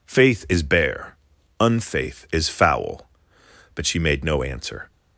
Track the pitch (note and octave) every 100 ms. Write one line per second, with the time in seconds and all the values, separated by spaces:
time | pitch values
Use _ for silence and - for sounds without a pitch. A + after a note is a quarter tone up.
0 | _ - A#2 A#2 - F2 C#2+ F2 C#2+ -
1 | - _ _ _ _ _ A#2 A#2 - D#2+
2 | B1+ - - D#2+ D#2 - E2+ B1+ G1+ -
3 | - _ _ _ _ - _ - - E2+
4 | E2 C#2+ D#2 D2 C2 B1 - A1 - _
5 | _